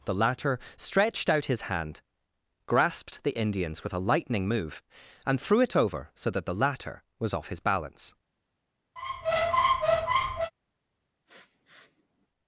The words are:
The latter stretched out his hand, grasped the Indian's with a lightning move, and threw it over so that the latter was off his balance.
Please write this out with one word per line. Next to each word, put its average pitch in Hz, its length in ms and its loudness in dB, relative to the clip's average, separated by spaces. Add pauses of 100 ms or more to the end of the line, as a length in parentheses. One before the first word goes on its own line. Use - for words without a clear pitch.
The 104 100 -2
latter 123 440 0 (180)
stretched - 520 2
out 156 160 2
his 123 160 0
hand, 80 400 -4 (640)
grasped - 580 0
the 143 140 -2
Indian's 98 460 0
with - 100 -4
a 92 60 -2
lightning 104 480 0
move, 98 340 -2 (460)
and 135 120 2
threw 220 220 2
it - 140 2
over 92 400 0
so - 160 -2
that 92 140 -2
the 90 100 -2
latter 127 480 -2 (160)
was 110 140 0
off 78 160 -6
his 90 100 -6
balance. - 560 -2 (4000)